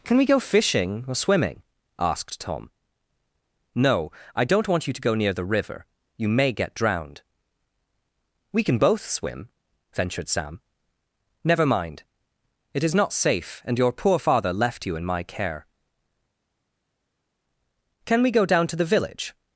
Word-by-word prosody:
"Can 240 - +3
we 275 - +6
go 275 0 +5
fishing 125 - +2
or 130 - -5
swimming?" 125 - +1 0.4
asked - - -3
Tom. - - -8 1.0
"No, - - +2 0.2
I 120 - +2
don't 210 - +2
want 170 -6 0
you 135 - -2
to 130 0 -4
go 110 - +2
near 105 -3 +1
the 90 0 -5
river, 105 -1 -3 0.3
you 110 - -3
may 135 +5 +3
get - - -4
drowned." 85 -10 -2 1.3
"We 225 +3 +2
can 135 - +2
both 210 - +3
swim," - - -5 0.4
ventured - - -4
Sam. - - -3 0.8
"Never 165 -1 +4
mind 85 - -1 0.7
it - - -2
is 165 +2 +1
not 205 0 +3
safe - - 0
and 120 -1 -2
your 125 -1 +4
poor 185 +8 +2
father 95 - +2
left 120 +5 -2
you - - -3
in 80 +2 -7
my 90 -1 -3
care." 90 -6 -6 2.4
"Can 230 +1 +3
we 255 0 +4
go 225 -4 +4
down 170 -2 +4
to 165 - -6
the 175 - +1
village?" 215 +6 -1
130 Hz, 155 wpm, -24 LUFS, -, 2.4 s, we